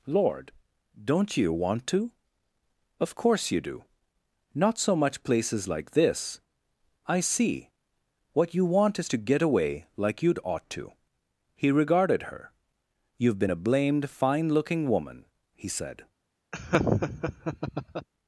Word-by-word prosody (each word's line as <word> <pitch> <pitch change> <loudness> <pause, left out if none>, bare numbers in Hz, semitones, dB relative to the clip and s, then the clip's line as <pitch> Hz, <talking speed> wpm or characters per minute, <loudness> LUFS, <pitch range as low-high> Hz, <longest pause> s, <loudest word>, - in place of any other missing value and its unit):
"Lord. - - 0 0.5
Don't 155 - 0
you 80 - +2
want 100 +9 -2
to? 215 +6 0 0.9
Of - - -2
course 230 -3 +2
you - - +1
do!" - - -10 0.7
"Not 220 +3 +2
so 205 -3 +3
much 140 -4 0
places 115 -5 0
like 75 -5 -5
this" - - +1 0.6
"I 180 - +1
see. 225 +7 +1 0.6
What 170 +1 +2
you 185 +1 +3
want 200 +3 +3
is 175 - -3
to 130 - 0
get 135 +8 +1
away 75 - +1
like 105 +5 -2
you'd 170 +1 +3
ought - - -5
to." - - -10 0.6
He 140 - +2
regarded 165 +6 +4
her. - - -14 0.7
"You've 120 -4 +2
been 100 -1 +1
a 85 -2 -3
blamed 140 +5 +2
fine 140 +4 0
looking 155 0 +1
woman," 70 - -2 0.3
he - - -11
said. - - -6
145 Hz, 130 wpm, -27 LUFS, 110-175 Hz, 0.9 s, regarded